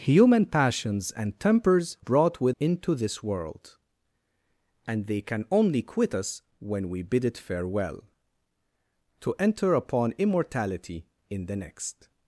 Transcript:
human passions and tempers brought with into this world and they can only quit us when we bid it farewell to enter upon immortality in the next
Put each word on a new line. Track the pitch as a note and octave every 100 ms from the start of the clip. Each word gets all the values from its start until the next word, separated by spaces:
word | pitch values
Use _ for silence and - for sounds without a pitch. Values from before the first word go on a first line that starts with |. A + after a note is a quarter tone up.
human | - D#3 B3 A#3 G3+
passions | D#3 C3 - G#2+ G2+ F#2+
and | - G#2 -
tempers | G3+ A3+ G3 F#3 E3+ -
brought | - C3 E3 E3
with | B2+ B2
into | D3+ F3 -
this | C#3+ G#2+ -
world | G#2+ F#2+ D#2+ - - _ _ _ _ _ _ _ _ _ _ _ -
and | A2 G2+
they | G#2
can | - A2 G#2+
only | G3+ G#3+ C3+
quit | - - A#3
us | F#2+ F#2+ - _ _
when | G#2 G2+ F#2
we | F2+
bid | F2+ B2 B2
it | -
farewell | - F2+ F2+ G2+ F2+ - _ _ _ _ _ _ _ _ _ _ _ _
to | - -
enter | G#3 G#3+ F#3+
upon | D3 - B2+ A#2
immortality | - G3+ F3+ D#3 C3 G#2 F2+ - E2+ - _ _
in | G2
the | F2+ G2+
next | D#2+ - - - _ _